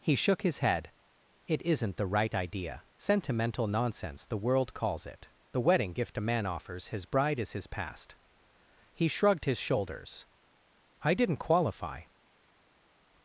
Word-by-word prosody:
He 150 - +4
shook 195 +8 +4
his 180 -8 +2
head. - - +1 0.6
"It 155 - 0
isn't 125 - +1
the 105 - -1
right 105 +3 +2
idea. 90 -1 -4
Sentimental 120 - +1
nonsense 105 - -2
the 110 - -3
world 125 +4 +1
calls - - -2
it. - - -14 0.2
The 125 - 0
wedding 160 - +4
gift 120 +7 -4
a - - -1
man 115 0 0
offers 90 0 -6
his 105 -5 -5
bride 140 +7 +2
is 115 - -2
his - - -5
past." - - -7 0.8
He 165 - +2
shrugged 200 +2 +4
his 130 -7 +1
shoulders. - - -2 0.8
"I 155 +3 +5
didn't 245 +4 +2
qualify." 165 0 +1
120 Hz, 150 wpm, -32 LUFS, 105-160 Hz, 0.8 s, I